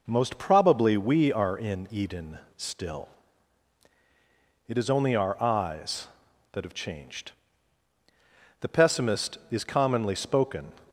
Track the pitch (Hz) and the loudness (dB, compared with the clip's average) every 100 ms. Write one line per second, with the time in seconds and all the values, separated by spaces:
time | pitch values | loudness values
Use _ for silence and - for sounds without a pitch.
0 | - 120 127 - - 190 185 120 113 104 | 0 0 0 -6 4 6 8 6 4 2
1 | 104 156 143 110 95 95 110 95 95 107 | 2 2 2 2 0 -2 -4 -6 -6 -6
2 | 98 90 80 78 - - - - 87 73 | -4 -6 -12 -16 -20 -14 -12 -10 -10 -10
3 | - _ _ _ _ _ _ _ _ _ | -12 _ _ _ _ _ _ _ _ _
4 | _ _ _ _ _ _ - 117 113 139 | _ _ _ _ _ _ -4 -2 2 2
5 | 139 113 98 98 120 110 87 78 80 - | 2 2 0 0 0 0 -2 -8 -10 -10
6 | - _ _ _ _ 104 90 - - 78 | -12 _ _ _ _ -10 -10 -10 -10 -10
7 | 65 - - _ _ _ _ _ _ _ | -14 -16 -16 _ _ _ _ _ _ _
8 | _ _ _ _ - _ - - 160 - | _ _ _ _ -20 _ -4 4 4 4
9 | 120 104 - - - 113 - 143 135 123 | 0 -2 -4 -10 -6 -6 -2 0 2 0
10 | 104 95 - 139 131 80 76 - - | -2 -4 0 0 0 -4 -12 -20 -20